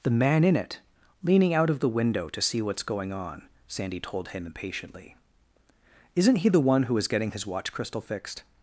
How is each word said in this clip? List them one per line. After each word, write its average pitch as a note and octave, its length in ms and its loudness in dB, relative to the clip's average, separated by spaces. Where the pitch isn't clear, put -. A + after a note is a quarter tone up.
"The C#3+ 60 0
man C3+ 340 4
in F3+ 120 6
it - 240 -4
leaning F#3 300 4
out D#3+ 160 2
of C#3+ 100 0
the C3 100 2
window A2+ 400 0
to - 120 -8
see A2+ 200 0
what's G#2 220 -4
going G2 280 -4
on," F#2 320 -8
Sandy F#2 320 -6
told F#2 300 -6
him F2 180 -10
impatiently. - 720 -12
"Isn't G3+ 220 4
he F3+ 120 2
the F3 120 6
one C3 240 4
who A#2 120 0
is G#2 100 -2
getting G#2+ 260 -2
his G2 120 -10
watch F#2+ 280 -6
crystal A2 280 -8
fixed?" - 420 -10